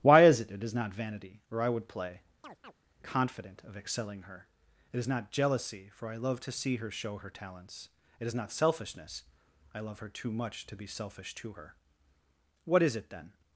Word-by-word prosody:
Why 150 +4 +13
is 160 -8 +12
it? 115 -1 -6
It 100 +2 -9
is 115 -1 -4
not 120 -5 -2
vanity, 105 -1 -8
or 115 0 -1
I 120 - +3
would 115 -2 -2
play, 90 -1 -8 0.8
confident 130 -7 -2
of 105 -2 -15
excelling 105 -1 -5
her. 95 -1 -16 0.5
It 125 - -2
is 120 - -2
not 120 -6 -2
jealousy, 125 -8 0
for 115 +3 -9
I 110 - -7
love 130 +1 -1
to 130 - -7
see 130 0 -1
her 110 -1 -7
show 105 0 -6
her 100 0 -12
talents. 95 -1 -13 0.3
It 115 - -5
is 120 - -2
not 115 -4 -4
selfishness; 160 +1 0 0.5
I 105 - -6
love 105 -1 -9
her 110 -2 -10
too 115 +4 -6
much 110 -1 -5
to - - -12
be 105 0 -12
selfish 100 -2 -8
to 115 -2 -10
her. 100 - -16 0.9
What 175 +1 +6
is 150 -8 +5
it 110 - -7
then? - - -14
110 Hz, 205 wpm, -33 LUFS, 100-125 Hz, 0.9 s, Why